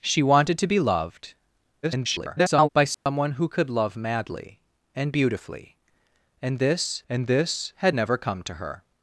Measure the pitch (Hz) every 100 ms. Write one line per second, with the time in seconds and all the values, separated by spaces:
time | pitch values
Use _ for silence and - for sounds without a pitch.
0 | - - 139 143 147 170 190 202 127 87
1 | 82 - - _ _ _ _ _ 156 139
2 | 120 - - - 175 175 151 151 143 -
3 | 139 143 147 135 170 - 143 117 107 107
4 | 113 117 110 - - - _ _ _ 131
5 | 143 143 131 104 - - - _ _ _
6 | _ _ _ _ 131 131 131 175 - -
7 | _ 123 123 127 170 - - _ 190 135
8 | 107 123 - 95 - 82 80 87 _ _